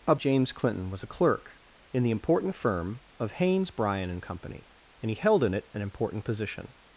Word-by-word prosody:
A 155 - +8
James 135 -2 +3
Clinton 100 -7 -1
was 95 0 -8
a - - -9
clerk - - +1 0.3
in 125 - +2
the 120 - +3
important 165 - +2
firm 105 - -2 0.2
of 115 -3 -3
Haynes, 185 +1 +2
Bryan 100 -4 -1
and 90 0 -6
Company, - - -11 0.3
and 110 - -2
he - - 0
held 210 - +5
in 100 - +2
it 100 - -3
an 105 - -4
important 100 +2 -4
position. 110 -3 -5
110 Hz, 200 wpm, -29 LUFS, 100-140 Hz, 0.3 s, A